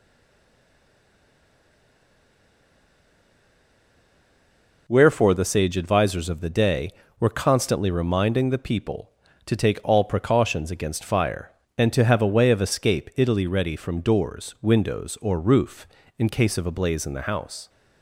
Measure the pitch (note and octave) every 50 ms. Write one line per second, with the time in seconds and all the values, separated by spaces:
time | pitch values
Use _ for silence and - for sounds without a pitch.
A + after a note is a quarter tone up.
0 | _ _ _ _ _ _ _ _ _ _ _ _ _ _ _ _ _ _ _ _
1 | _ _ _ _ _ _ _ _ _ _ _ _ _ _ _ _ _ _ _ _
2 | _ _ _ _ _ _ _ _ _ _ _ _ _ _ _ _ _ _ _ _
3 | _ _ _ _ _ _ _ _ _ _ _ _ _ _ _ _ _ _ _ _
4 | _ _ _ _ _ _ _ _ _ _ _ _ _ _ _ _ _ _ A#2 B2+
5 | D3 D#3 - - A#2 G2+ F#2+ F2+ F#2 - - G#2+ F#2+ F2+ F2 F#2+ E2+ D#2 G#2 G#2
6 | G#2+ G2 F2+ F2 E2 F2+ E2+ D2+ F2 E2 D#2+ A2+ G#2+ G2 E2 C2 D2 - - _
7 | _ _ _ _ A2 A2 - - - D3+ C3+ B2 - - A#2 - G2+ F#2+ F2 E2+
8 | E2+ F2 F2+ F#2 G2+ A2 A#2 C3 C3 C3 C3 B2+ _ - B2 G2 - - - -
9 | - _ _ _ _ _ _ _ _ - A#2+ G#2 - G#2+ G2+ - - - A2 G#2
10 | G2 - - F#2 - - A2+ A#2+ A#2 - - D#2+ D#2 E2 F2+ E2+ F2 D2+ D#2 -
11 | - - A2 F#2+ E2+ C2 G1+ - - - _ _ _ _ _ - A#2 A#2 - C3+
12 | A#2 A#2 A#2+ G#2+ A2 G2+ G2+ A#2 B2 B2+ A#2 G2 G2 - - - - A#2 F#2+ D2+
13 | - - _ - B2+ A#2+ A2+ G2+ F#2 F2 F#2 G2 F2+ E2+ D#2 - - - F2 E2+
14 | E2+ A2+ A2 G#2 D#2+ - - - - - - _ - G#2+ A2+ A2+ F#2 - B1 G1+
15 | - - - - - G#2 F#2 E2 E2 G#2 C3+ A#2 - - - - - _ _ _
16 | _ _ _ - A2+ G#2+ - - A#2+ G#2 - F#2+ E2+ F2 E2 F#2+ F#2 F2 E2 D#2
17 | - - C#2 C2 C2 - G#2+ D#2+ - - - - - _ _ _ _ _ _ _